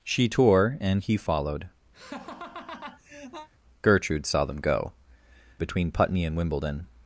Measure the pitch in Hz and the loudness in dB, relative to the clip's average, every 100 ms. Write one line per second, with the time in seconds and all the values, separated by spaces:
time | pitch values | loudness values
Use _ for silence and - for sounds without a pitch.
0 | - - 120 - 123 95 107 143 95 98 | -4 0 2 6 8 8 6 0 0 0
1 | - 107 - 78 73 73 92 _ _ _ | 2 -2 0 0 0 -4 -8 _ _ _
2 | - 285 - - 339 349 320 320 294 - | -16 -16 -14 -16 -14 -14 -14 -14 -14 -18
3 | _ 294 269 302 311 _ _ _ 107 98 | _ -18 -16 -16 -18 _ _ _ 2 2
4 | - 78 - 76 69 73 76 64 50 _ | 2 -4 -2 -2 -2 -2 -2 -2 -4 _
5 | _ - _ - - - 82 95 85 - | _ -20 _ -20 -20 -10 -6 -2 -2 0
6 | - 92 82 80 85 73 76 71 85 - | 0 2 -2 -2 -2 -2 -4 -6 -10 -18